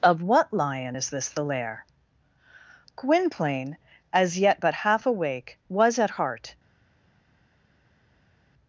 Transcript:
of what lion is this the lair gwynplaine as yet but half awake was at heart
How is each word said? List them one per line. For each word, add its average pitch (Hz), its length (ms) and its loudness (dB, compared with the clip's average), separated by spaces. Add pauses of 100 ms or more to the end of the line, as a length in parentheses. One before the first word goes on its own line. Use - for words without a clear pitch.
of 175 200 4
what 233 280 2
lion 135 460 -4
is 131 140 -8
this 135 180 -6
the - 160 -6
lair 123 420 -6 (1080)
gwynplaine 160 800 0 (380)
as 180 260 2
yet 196 220 4
but 165 260 -2
half 220 220 2
awake 151 500 -4 (120)
was 226 280 2
at 208 220 0
heart 131 340 -6 (2250)